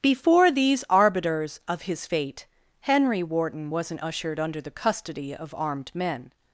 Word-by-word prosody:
Before 330 +7 +6
these 275 -3 +2
arbiters 180 -6 +3
of 175 -1 -4
his 175 -4 -5
fate 145 -5 -4 0.3
Henry 270 -9 +3
Wharton 160 -2 -4
wasn't 165 -1 -5
ushered 160 -1 -5
under 155 0 -4
the 150 - -12
custody 165 -11 -4
of 160 +1 -12
armed 145 -4 -5
men. 165 -8 -5
165 Hz, 145 wpm, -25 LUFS, 155-215 Hz, 0.3 s, Before